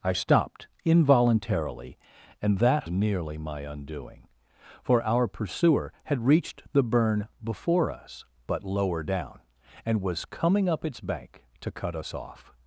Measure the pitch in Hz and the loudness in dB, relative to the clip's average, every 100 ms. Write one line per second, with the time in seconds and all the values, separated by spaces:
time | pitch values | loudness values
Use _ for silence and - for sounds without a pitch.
0 | 95 92 - 135 - - - _ 165 170 | -2 -4 4 2 2 -10 -20 _ 2 4
1 | 143 127 120 113 - 92 76 60 64 - | 6 6 6 4 2 -2 -2 -6 -12 -16
2 | _ - - - 107 98 120 147 - 90 | _ -20 -20 -4 0 4 4 2 -2 0
3 | 107 98 78 78 78 73 73 73 71 76 | 0 0 -4 -6 -6 -6 -8 -10 -8 -10
4 | 60 58 - _ _ _ - - - 120 | -10 -16 -20 _ _ _ -20 -14 0 0
5 | 110 120 120 - 101 - 170 120 71 _ | 2 0 0 -4 -8 2 2 2 0 _
6 | - 135 117 160 - - - 143 123 120 | -4 0 4 4 2 -18 -2 0 2 2
7 | 113 107 113 _ 110 104 - 175 107 62 | 2 0 -4 _ -8 -6 -2 0 0 -6
8 | - - - _ - 85 95 98 98 85 | -14 -20 -20 _ -6 -4 -2 0 0 -2
9 | 78 95 73 - _ _ _ - - 110 | -2 -4 -4 -14 _ _ _ -10 -2 -2
10 | 95 85 - - 170 202 185 160 160 - | 0 -4 -8 -2 0 2 0 -2 -4 -8
11 | 92 82 - - _ _ - - 90 80 | -6 -6 -8 -20 _ _ -10 -6 -6 -6
12 | 78 71 - - - _ | -8 -10 -10 -16 -20 _